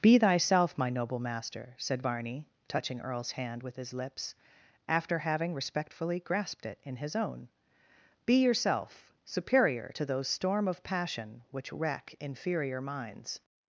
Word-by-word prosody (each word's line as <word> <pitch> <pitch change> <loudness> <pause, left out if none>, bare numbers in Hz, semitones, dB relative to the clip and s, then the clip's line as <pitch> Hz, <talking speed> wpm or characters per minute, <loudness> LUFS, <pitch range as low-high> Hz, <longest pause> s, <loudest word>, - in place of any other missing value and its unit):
"Be 225 +3 +12
thyself, 180 -6 +6
my 130 -1 +2
noble 125 0 -2
master," 120 +1 -5
said 130 -1 -1
Varney, 120 +3 -3 0.2
touching 125 -2 -2
Earl's 120 -2 -3
hand 120 -1 -5
with 130 -1 -9
his 130 -1 -8
lips, 130 +1 -5 0.5
after 165 +1 +2
having 160 +2 0
respectfully 155 +5 -2
grasped 180 +1 -2
it - - -9
in 130 -3 -8
his 150 - -5
own; 225 - -2 0.8
"be 250 +2 +8
yourself, 245 -3 +2
superior 165 - +3
to 150 - -2
those 135 -1 -1
storm 190 +9 +2
of 180 0 -2
passion 120 - -3
which 135 0 -7
wreck 155 -3 -3
inferior 140 -1 -2
minds. 135 -6 -6
140 Hz, 145 wpm, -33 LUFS, 125-175 Hz, 0.8 s, Be